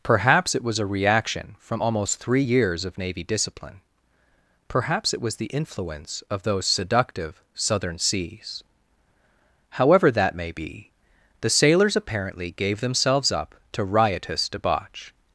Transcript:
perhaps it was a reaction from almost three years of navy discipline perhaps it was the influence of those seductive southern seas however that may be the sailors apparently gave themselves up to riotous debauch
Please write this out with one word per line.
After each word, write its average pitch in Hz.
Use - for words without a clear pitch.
perhaps 131
it 127
was 113
a 107
reaction 101
from 110
almost 110
three 127
years 107
of 92
navy 92
discipline -
perhaps 151
it -
was 113
the 113
influence 87
of 101
those 98
seductive 95
southern 95
seas -
however 156
that 98
may 85
be -
the -
sailors 175
apparently 95
gave 101
themselves 131
up 78
to 104
riotous 98
debauch -